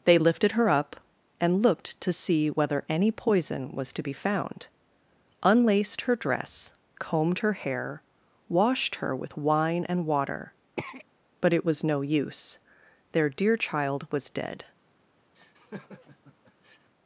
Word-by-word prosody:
They 175 Hz, -1 st, +9 dB
lifted 165 Hz, +6 st, +3 dB
her 230 Hz, 0 st, +4 dB
up 145 Hz, 0 st, +2 dB, 0.4 s
and 175 Hz, +3 st, +3 dB
looked 240 Hz, -, +1 dB
to 180 Hz, -, 0 dB
see 160 Hz, -3 st, +1 dB
whether 145 Hz, -2 st, 0 dB
any 185 Hz, +8 st, +3 dB
poison 190 Hz, -, -1 dB
was 135 Hz, -1 st, -6 dB
to 160 Hz, -, -5 dB
be 140 Hz, -2 st, -5 dB
found, 200 Hz, +8 st, -3 dB, 0.8 s
unlaced 210 Hz, 0 st, +5 dB
her 245 Hz, -, +2 dB
dress, 225 Hz, -, -4 dB, 0.3 s
combed 165 Hz, +2 st, 0 dB
her 215 Hz, -1 st, +1 dB
hair, 135 Hz, -9 st, -5 dB, 0.4 s
washed 225 Hz, +10 st, +2 dB
her -, -, -3 dB
with 130 Hz, -, -10 dB
wine 155 Hz, +3 st, +1 dB
and 180 Hz, 0 st, -2 dB
water, 145 Hz, -3 st, -2 dB, 0.9 s
but 175 Hz, -1 st, +4 dB
it 165 Hz, -, +2 dB
was 160 Hz, -3 st, 0 dB
no 150 Hz, -3 st, +1 dB
use; 145 Hz, -1 st, -2 dB, 0.5 s
their 155 Hz, -3 st, +3 dB
dear 200 Hz, +11 st, +2 dB
child 145 Hz, -7 st, -2 dB
was 140 Hz, -3 st, -3 dB
dead. -, -, -8 dB
165 Hz, 130 wpm, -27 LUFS, 145-200 Hz, 0.9 s, They